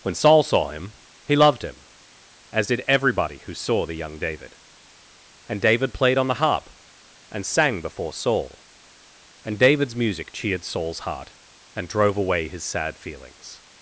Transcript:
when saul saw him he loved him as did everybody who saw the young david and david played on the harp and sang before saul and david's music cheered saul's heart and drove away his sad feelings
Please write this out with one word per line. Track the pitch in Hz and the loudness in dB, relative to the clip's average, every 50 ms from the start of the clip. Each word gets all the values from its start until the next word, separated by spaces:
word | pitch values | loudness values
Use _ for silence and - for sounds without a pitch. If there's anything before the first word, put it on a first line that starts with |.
when | - 98 90 | -4 -6 -4
saul | - - 151 156 156 143 | 4 6 6 8 6 6
saw | - - 92 76 71 | 4 2 0 0 0
him | 73 78 85 107 - - - - - - - | -6 -10 -12 -14 -16 -20 -20 -20 -20 -18 -2
he | - 143 | 0 4
loved | 143 147 151 135 - - | 6 6 6 6 2 -8
him | 78 65 - - - - - - - - - - - - - - - | -10 -12 -14 -20 -20 -20 -20 -20 -20 -20 -20 -20 -20 -20 -20 -20 -4
as | - 110 104 | -2 -2 0
did | - 123 117 - | 0 0 -2 2
everybody | - 139 131 131 131 107 95 82 73 73 67 - | 0 2 2 2 2 2 2 -2 -2 -4 -10 -12
who | - 85 | -12 -12
saw | - - - 117 104 87 | -8 -2 0 0 0 0
the | 78 82 | -2 -4
young | 78 80 78 76 | -6 -8 -8 -8
david | 78 87 82 78 76 67 - - - - - - - - - - - - - - - - - - - - | -6 -6 -6 -6 -8 -12 -18 -20 -20 -20 -20 -20 -20 -20 -20 -20 -20 -20 -20 -20 -20 -20 -20 -20 -20 -10
and | - 110 101 | -8 -4 2
david | 104 110 113 117 131 127 - | 4 4 4 4 2 -4 0
played | - 135 127 131 131 | 2 2 2 4 2
on | 131 131 | 0 0
the | 123 | 0
harp | - 151 151 113 76 - - - - - - - - - - - - - - | 0 2 2 2 0 -2 -10 -20 -20 -20 -20 -20 -20 -20 -20 -20 -20 -20 -12
and | - 107 98 | -10 -8 -8
sang | - - 160 156 143 113 87 | -2 0 2 2 2 0 -2
before | 78 80 - - 85 78 - | -6 -8 -8 -6 -8 -8 -8
saul | - - 127 113 92 71 - - - - - - - - - - - - - - - - - - - - | -4 -2 0 0 0 -2 -4 -12 -20 -20 -20 -20 -20 -20 -20 -20 -20 -20 -20 -20 -20 -20 -20 -20 -12 -8
and | 110 107 101 | -8 0 4
david's | 123 131 151 143 139 123 113 | 6 6 6 4 0 -4 -2
music | 120 120 110 95 78 76 - | -2 0 0 -2 -4 -8 -12
cheered | - - - 104 95 87 - | -10 -6 -4 -2 -4 -4 -6
saul's | - - 90 82 82 80 - | -6 -4 -4 -4 -4 -6 -6
heart | - 90 78 65 67 - - - - - - - - - - | -6 -8 -8 -8 -10 -16 -20 -20 -20 -20 -20 -20 -20 -12 -10
and | 110 92 87 | -10 -10 -4
drove | - 107 104 101 98 | 0 2 2 2 2
away | 104 98 92 90 85 80 78 | 0 0 0 0 0 -2 -4
his | 87 87 - | -8 -10 -10
sad | - - 85 80 80 76 - | -6 -6 -4 -6 -6 -8 -10
feelings | - 87 76 67 65 - - - - - - - - - - - | -14 -14 -14 -14 -16 -20 -20 -20 -20 -20 -20 -20 -20 -20 -20 -20